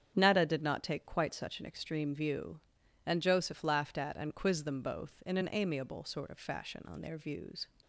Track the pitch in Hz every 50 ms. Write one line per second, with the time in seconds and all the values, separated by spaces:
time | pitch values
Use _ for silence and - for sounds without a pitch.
0 | _ _ _ 190 190 196 196 190 170 151 165 143 151 147 139 - - - 156 139
1 | _ - - 175 156 - - - - - - - - - - - - - 160 156
2 | 151 147 143 143 151 151 139 - - - - 156 _ _ _ _ _ _ _ _
3 | _ - 170 175 156 185 185 185 175 - - - - 156 151 147 147 - - 151
4 | 139 147 - - 151 151 - - - 196 185 156 147 151 139 131 127 135 - -
5 | - - - - - - 185 185 190 - - 208 202 180 156 135 135 - - -
6 | - - - 156 139 - 147 - - - 139 - - - - - - - 82 -
7 | - - 160 156 - 156 143 - - - - - - - _ _ _